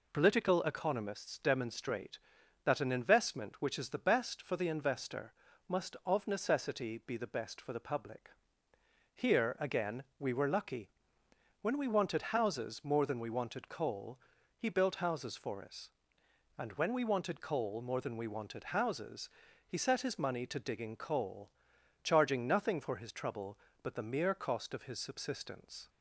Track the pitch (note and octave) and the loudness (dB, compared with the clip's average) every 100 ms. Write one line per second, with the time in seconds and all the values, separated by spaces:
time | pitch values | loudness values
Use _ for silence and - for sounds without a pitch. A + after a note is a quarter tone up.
0 | _ - E3+ A3+ - F3 D#3 - E3 B2+ | _ 6 6 6 4 4 4 0 0 0
1 | G2+ G#2 - - D3+ C3 A#2+ - - G#2 | -2 -6 -12 -2 2 2 0 -4 -4 -4
2 | - - _ _ _ _ - C3 C3+ B2+ | -6 -16 _ _ _ _ 2 4 2 0
3 | A#2 A3+ - C3+ G#2 - C#3+ - B2+ - | 6 6 6 -6 -8 -2 -2 -2 -6 0
4 | - A#3+ A#3+ - - F3+ F3 D#3 C#3+ B2 | 4 4 2 -12 -6 -2 0 2 0 0
5 | - A2 A2+ _ - - - F#3 - - | -4 -8 -10 _ -20 -20 -2 -2 -2 -8
6 | - G3 G#3+ G3 - E3+ - - A#2 A2+ | 0 0 2 -2 2 2 2 -4 -4 -6
7 | - A#2 A#2 B2 A2 - - A#2 - D3 | -6 -6 -2 -4 -4 -10 -8 -8 -4 -6
8 | G#2+ A2 - _ _ _ _ _ _ _ | -6 -16 -20 _ _ _ _ _ _ _
9 | _ - B3 D#3 A2+ - D3 B2+ G#2 A#2+ | _ -4 4 6 6 0 0 0 0 -4
10 | - _ C#3 B2 C#3+ F#3 - B2 G2 _ | -10 _ -2 2 2 0 -2 -8 -8 _
11 | _ _ _ _ _ _ G#3+ C#4+ C4+ G#3+ | _ _ _ _ _ _ -2 0 2 4
12 | G3 D#3+ - A3+ A3 C#3+ A2+ A2+ C#3+ D3 | 4 0 0 2 2 0 -6 -6 2 4
13 | C3+ B2 A#2 A#2+ A#2+ B2+ - - D#3 G2+ | 4 0 -2 -2 -2 -6 -12 -2 -2 -2
14 | A2 B2 _ _ _ _ A3+ F#3 F#3 - | -8 -14 _ _ _ _ 0 4 2 2
15 | F3 D#3 A#2+ - B2+ G2 F#2+ - - _ | -2 -2 -6 -8 -8 -8 -10 -14 -16 _
16 | _ _ _ _ _ - A#2+ - F3 B3+ | _ _ _ _ _ -10 -8 -2 0 0
17 | A#3 G3 F3 D3 - C#3+ G#2+ A2 B2 B2+ | 2 0 0 -8 -2 -2 0 -4 -2 -2
18 | B2+ A2+ A2+ G#2 G#2 G#2+ - F#3 A#3+ D#3+ | -2 -4 -4 -4 -6 -10 -4 0 0 -2
19 | A2 A2+ - - - - _ F3+ - B3+ | -8 -12 -14 -16 -20 -20 _ -2 2 2
20 | C4 - C#3+ B2 B2 C#3 - A2+ A2 A#2 | 0 -2 -2 -2 -4 -4 -4 -4 -6 -8
21 | - D3 G2 G2+ G2+ _ _ _ _ _ | -2 -2 -2 -8 -16 _ _ _ _ _
22 | - D#3+ C#3+ C3 A#2+ G3 A3+ E3 - A2 | 4 6 6 2 2 2 2 -2 -2 -6
23 | A2+ - C3 G#2+ G2 G2+ _ _ C3 A#2+ | -8 -6 -6 -4 -10 -12 _ _ -6 -6
24 | A2 C3+ F3+ F#3+ - A#2 - C3 - A#2 | -4 0 0 0 -2 -2 -2 -8 -8 -8
25 | - - - C3+ - F#2+ - - - _ | -8 -8 -6 -6 -8 -12 -14 -16 -18 _